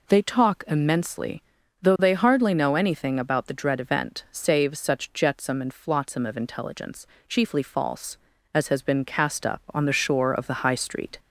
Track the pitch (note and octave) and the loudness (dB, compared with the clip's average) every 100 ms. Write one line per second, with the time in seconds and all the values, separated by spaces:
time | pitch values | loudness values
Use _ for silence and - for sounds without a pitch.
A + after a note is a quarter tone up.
0 | _ G3+ - B3 A3+ F#3 - D3+ D3 E3 | _ 2 4 2 2 2 -2 0 2 0
1 | F3 - A#1 - _ _ _ _ F#3 F#3+ | -2 -6 -8 -8 _ _ _ _ 2 4
2 | F#3+ F#3 A#3+ C4 A3 E3+ C#3+ D3+ G3 D#3 | 4 6 4 6 4 4 4 2 2 0
3 | C3+ C3 B2+ C3 - C#3+ D3 C3 B2 C#3 | -2 -2 0 -2 -2 -4 -2 -2 -2 -2
4 | B2+ - - - - D3+ C#3+ D3+ - C#3 | -2 -10 -14 -4 2 2 2 -2 -2 -2
5 | - - D3+ - - C3+ C3 - - D3 | -4 0 0 0 -6 -4 -6 -8 -2 -2
6 | C#3 C#3 A#2 A2+ A#2 - - - - - | -2 -6 -6 -6 -8 -6 -10 -10 -12 -12
7 | - - _ - A3+ D3 C3+ C#3 C3+ A#2+ | -20 -20 _ -2 0 -2 -2 -4 -4 -6
8 | - - _ _ _ D3+ - C#3 - C#3 | -12 -16 _ _ _ -2 2 0 0 -2
9 | C3 - D3 - - - - D3+ C#3+ C3+ | 0 0 0 0 -4 -6 -6 -2 0 0
10 | - C#3 B2+ C3 - B2+ B2+ B2+ - - | 0 0 2 -2 -4 -2 0 0 -4 -8
11 | - - _ | -10 -12 _